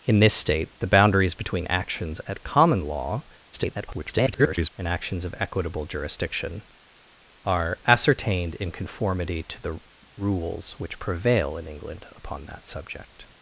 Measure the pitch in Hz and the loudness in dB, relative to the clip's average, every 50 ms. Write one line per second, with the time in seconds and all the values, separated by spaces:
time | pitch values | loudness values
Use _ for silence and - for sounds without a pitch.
0 | _ - 110 101 104 107 - - - - 78 78 - - - - - 95 101 98 | _ 4 6 8 8 8 8 6 4 4 2 0 0 -4 -6 -6 0 4 6 6
1 | 101 107 95 98 95 90 - - - - - 90 82 - 90 90 90 - - - | 8 8 6 4 4 2 0 -4 -6 -4 -4 -4 -2 0 -2 -2 -2 -4 -6 -6
2 | 90 80 78 - - - 98 - - - - 139 160 175 139 95 76 73 76 67 | -4 -6 -6 -6 -6 -8 -8 -8 -8 0 4 6 6 6 4 2 0 -2 -4 -4
3 | 65 71 92 135 - - - - - - - - - - - - - - - 87 | -2 -2 -4 -4 -6 -10 -20 -20 -12 -8 -4 -2 -2 -2 -2 -6 -8 -6 -8 -8
4 | - - - - - - - - 135 - - - 82 - _ - 90 85 87 87 | -6 -2 0 2 2 2 4 2 2 2 2 -2 -2 -4 _ -4 -2 -2 -2 -2
5 | - - 95 87 90 87 - - - - - 98 82 82 85 82 76 80 - 76 | -4 -4 -4 -4 -4 -6 -4 -4 -6 -2 -2 -4 -4 -2 -4 -6 -6 -4 -6 -6
6 | 73 76 - - 92 85 - - - 101 85 101 - - - - - - - - | -4 -4 -2 -2 -4 -4 -4 -6 -6 -6 -8 -10 -14 -16 -20 -20 -20 -20 -20 -20
7 | - - - - - - - - - 101 92 87 82 82 90 - - - 120 - | -20 -20 -20 -20 -20 -20 -20 -8 -4 -2 0 0 0 -2 -4 -2 4 4 6 6
8 | - - 135 - - 113 98 90 85 85 80 - 98 87 - - 95 - - - | 6 4 4 4 0 -2 -2 -2 -2 -4 -6 -6 -6 -6 -6 -6 -8 -8 -4 -2
9 | 110 98 92 90 87 85 87 80 80 - - - - 82 80 82 - - - - | -2 0 0 0 -2 -2 -4 -6 -4 -6 -8 -6 -6 -8 -8 -8 -12 -20 -20 -20
10 | - - - - 98 101 98 90 82 85 - 85 - - - - 98 - - - | -20 -20 -8 -2 0 0 0 0 -2 -4 -4 -4 -6 -6 -6 -6 -8 -10 -8 -8
11 | - - 90 85 95 120 123 104 78 69 76 85 80 78 76 76 78 78 80 90 | -4 -4 -4 0 2 4 4 4 2 0 -4 -6 -8 -10 -12 -10 -10 -12 -12 -12
12 | - - - - - - 73 71 73 73 76 - - - - 78 - - - - | -14 -18 -18 -14 -10 -10 -10 -10 -10 -14 -14 -10 -8 -8 -8 -8 -8 -10 -12 -14
13 | - - - - - - - - | -14 -16 -20 -20 -20 -20 -20 -20